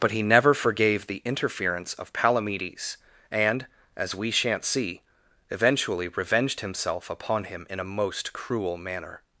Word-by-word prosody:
But 115 - +3
he 110 0 -1
never 120 +7 +8
forgave 110 -5 +2
the 100 -1 -6
interference 100 -10 -2
of - - -12
Palamedes, 105 -6 0 0.3
and, 110 +5 +2 0.3
as - - -3
we 105 +4 -4
shan't - - +2
see, - - 0 0.5
eventually 115 -8 +2
revenged 115 +9 +1
himself 95 -4 -3
upon 110 -3 -3
him 90 -3 -11
in 95 -1 -7
a 95 - -4
most 100 0 -3
cruel 85 - -4
manner. 90 0 -9
105 Hz, 145 wpm, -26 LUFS, 95-115 Hz, 0.5 s, never